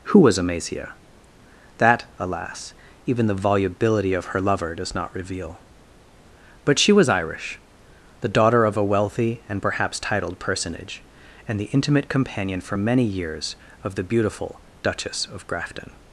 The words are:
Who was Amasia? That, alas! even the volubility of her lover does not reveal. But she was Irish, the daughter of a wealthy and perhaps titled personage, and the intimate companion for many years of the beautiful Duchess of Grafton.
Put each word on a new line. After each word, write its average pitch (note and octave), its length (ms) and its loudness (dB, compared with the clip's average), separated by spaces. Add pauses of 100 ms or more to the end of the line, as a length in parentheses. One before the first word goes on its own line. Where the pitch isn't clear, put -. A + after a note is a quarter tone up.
Who - 140 8
was A2+ 180 8
Amasia? F2 560 -4 (840)
That, A#2 280 4 (140)
alas! F2+ 540 -8 (340)
even A#2+ 180 2
the G#2 100 2
volubility G2 760 2
of F2 120 -2
her - 160 -2
lover F2 340 0
does F2+ 180 -8
not F2+ 220 -6
reveal. F#2 440 -10 (1040)
But C#3+ 120 4
she - 140 4
was G3 180 6
Irish, E2 500 -2 (640)
the A2+ 80 -2
daughter A2+ 340 4
of G#2+ 140 0
a G#2 60 0
wealthy G#2 680 0
and G2+ 100 -4
perhaps G2 400 -2
titled F#2 380 -4
personage, - 680 -6 (440)
and G#2+ 120 -4
the G#2 100 -6
intimate C#3+ 400 2
companion F#2+ 520 -2
for - 160 -6
many A#2+ 300 2
years E2+ 500 -6 (300)
of G2 100 -6
the G#2 80 -4
beautiful G2 580 -2 (220)
Duchess - 440 -6
of - 200 -14
Grafton. - 460 -10 (200)